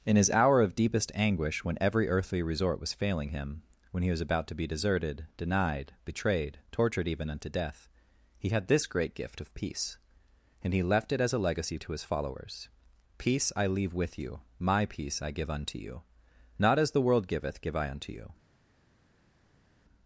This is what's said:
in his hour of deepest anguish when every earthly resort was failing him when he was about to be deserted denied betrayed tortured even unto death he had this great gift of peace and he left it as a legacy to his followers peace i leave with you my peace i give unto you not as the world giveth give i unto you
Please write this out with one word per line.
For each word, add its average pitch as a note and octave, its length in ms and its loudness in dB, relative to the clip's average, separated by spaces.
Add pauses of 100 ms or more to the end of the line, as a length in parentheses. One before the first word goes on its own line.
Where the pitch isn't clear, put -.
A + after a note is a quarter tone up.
in G#2+ 120 2
his G2+ 160 6
hour B2+ 300 6
of G2+ 120 2
deepest A2+ 400 2
anguish F2+ 500 0
when E2+ 160 0
every G#2 300 2
earthly F#2 320 0
resort E2 380 0
was - 140 -6
failing E2+ 360 -2
him C#2+ 320 -6 (300)
when F2+ 100 -2
he F2+ 80 2
was E2 120 2
about D#2+ 260 0
to E2 80 -10
be D#2+ 100 -2
deserted D#2 600 0 (100)
denied E2+ 560 -2 (120)
betrayed D#2 520 -2 (140)
tortured A2+ 360 0
even D#2+ 220 -2
unto D2+ 200 -6
death D#2+ 380 -4 (520)
he G2 100 -2
had G2+ 180 0
this D3+ 200 2
great E2 260 -2
gift - 280 -10
of - 120 -12
peace - 440 -6 (680)
and F#2 100 0
he F#2+ 80 4
left G2+ 300 2
it C3 100 0
as B2 120 2
a B2 60 0
legacy E2 380 0
to - 140 -8
his D2+ 120 -6
followers - 640 -6 (520)
peace B2+ 360 0
i G2+ 120 2
leave F#2+ 260 0
with F2 240 -2
you C2 240 -8 (160)
my G2 300 2
peace - 340 -8
i D2+ 80 -4
give D#2 220 -4
unto D2 260 -6
you A#1 240 -12 (560)
not A2+ 220 6
as D#3 140 2
the C#3+ 80 4
world B2 260 4
giveth D2 340 -2
give D#2 140 -4
i D2 160 0
unto C#2+ 200 -10
you - 220 -14 (1700)